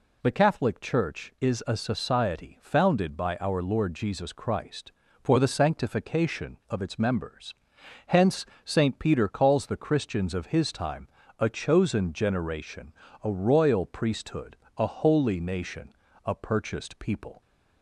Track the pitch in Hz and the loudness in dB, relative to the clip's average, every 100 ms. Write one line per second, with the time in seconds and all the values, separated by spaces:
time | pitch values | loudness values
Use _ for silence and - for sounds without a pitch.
0 | _ _ 127 - 202 - 127 - - 131 | _ _ -2 4 4 4 -2 -2 -2 0
1 | 82 - - _ 131 120 - 110 - 107 | 0 -6 -18 _ -2 -2 -4 -4 -4 -6
2 | - 127 110 80 73 - - 147 190 127 | 0 0 0 -2 -10 -20 -2 2 4 2
3 | 82 73 87 87 98 92 90 110 98 80 | -2 -2 -4 -2 -2 -2 0 0 -2 -2
4 | 107 92 87 - - 104 - - - _ | -6 -4 -10 -8 -4 -4 -4 -18 -20 _
5 | _ _ - 127 131 - 147 156 120 113 | _ _ 2 4 4 2 2 2 -4 -4
6 | - 160 165 - 71 65 _ 98 98 - | -4 -2 -2 -4 -10 -14 _ -6 -6 0
7 | 113 120 - _ - - _ _ - - | 0 0 -4 _ -20 -20 _ _ -20 -20
8 | - 180 190 - - - - - 143 - | 2 4 4 2 -12 -18 -2 2 2 2
9 | 156 143 101 - 135 143 - 101 - 151 | 2 4 2 4 4 4 0 -8 -2 -2
10 | - 110 92 90 80 160 156 - 80 69 | 0 -2 -2 -2 -2 -2 -2 -4 -8 -8
11 | 67 _ - _ 117 - - 170 185 113 | -14 _ -20 _ -2 0 2 4 4 2
12 | 90 80 104 92 82 78 - - 73 _ | -2 0 -2 0 -2 -6 -8 -16 -18 _
13 | - - 107 95 101 151 156 107 82 - | -20 -8 -6 -2 2 4 4 2 -2 -2
14 | 113 107 - 80 - - _ - 110 - | -2 -2 -8 -12 -12 -20 _ -4 -4 2
15 | 156 156 127 92 87 92 87 - - _ | 4 4 2 0 -2 -4 -6 -12 -16 _
16 | _ _ - 95 - 110 - 120 - - | _ _ -6 -6 -2 -2 -2 -10 -10 -10
17 | - 98 - - _ _ _ _ | -6 -6 -8 -18 _ _ _ _